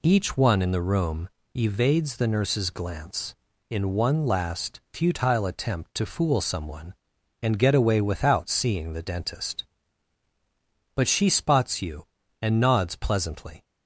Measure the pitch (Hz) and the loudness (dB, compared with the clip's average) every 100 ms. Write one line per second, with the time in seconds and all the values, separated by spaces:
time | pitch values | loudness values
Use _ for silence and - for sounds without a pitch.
0 | 160 196 - - 131 101 92 92 90 98 | 4 2 2 2 4 4 2 0 2 2
1 | 85 80 87 _ _ 127 110 104 127 160 | 0 -2 -8 _ _ -2 -2 2 2 2
2 | 151 - 117 107 101 - 95 - 87 80 | -2 -2 0 0 0 -2 -4 -4 -6 -6
3 | 76 - - - _ _ _ 107 98 95 | -8 -10 -10 -14 _ _ _ -4 -2 0
4 | 120 156 143 95 85 85 - - _ - | 2 2 0 0 -2 -6 -8 -12 _ -2
5 | 175 160 127 120 95 - - 85 - - | 0 2 0 2 -2 -4 -6 -6 -8 -6
6 | 110 - 165 120 - 85 76 76 82 - | -6 -2 0 0 0 -6 -6 -10 -14 -18
7 | _ _ _ _ 113 104 127 139 113 110 | _ _ _ _ -2 2 4 4 4 4
8 | 104 - 143 117 - - 127 95 82 80 | 2 0 2 2 0 -4 -2 -2 -4 -8
9 | 82 87 - - - - - _ _ _ | -6 -6 -8 -10 -10 -10 -12 _ _ _
10 | _ _ _ _ _ _ _ _ _ - | _ _ _ _ _ _ _ _ _ -2
11 | 127 - 202 - - 139 123 - 90 76 | 0 2 2 2 4 2 2 -6 -6 -8
12 | - _ _ _ 110 110 127 120 90 - | -16 _ _ _ 0 2 4 4 0 -4
13 | - 101 82 78 85 80 _ _ | 0 0 -2 -8 -14 -18 _ _